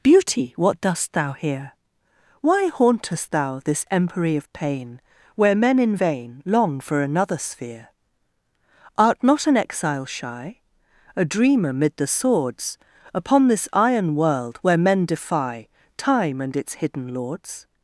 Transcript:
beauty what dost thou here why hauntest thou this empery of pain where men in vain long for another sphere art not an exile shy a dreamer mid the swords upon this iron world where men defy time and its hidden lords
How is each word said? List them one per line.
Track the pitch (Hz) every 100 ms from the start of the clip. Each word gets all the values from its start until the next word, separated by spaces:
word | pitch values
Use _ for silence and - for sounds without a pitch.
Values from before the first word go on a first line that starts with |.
beauty | 262 302 - - 123
what | - 175 -
dost | 190 165 -
thou | 170 143
here | 135 156 135 135 _ _ _ _ _ _ _
why | 302 392 381
hauntest | - 240 233 - 165 -
thou | 156 135 131
this | - 147 -
empery | 185 180 - 165 151
of | -
pain | - 147 139 123 120 _ _ _
where | - 208 202
men | 240 262
in | 233
vain | 202 180 139 120 123
long | 175 220 202 139
for | - 147
another | 143 156 202 165
sphere | - - 120 117 - _ _ _ _ _ _ _ _ _ - -
art | 220 -
not | 247 294 311
an |
exile | 254 - - 165 139
shy | 131 - 127 120 151 - _ _ _ _ _
a | -
dreamer | 165 208 254 269 156
mid | 131 151
the | - 143
swords | - 262 208 131 - - - _ _ -
upon | 190 - 277 262
this | 214 -
iron | 190 233 240 175 147
world | 160 135 120 -
where | 180 170
men | 185 196
defy | 175 160 - 160 127 117 107 _ _
time | - - 262 165 131
and | 135 139
its | - -
hidden | 156 143 123
lords | 127 123 165 - - _ _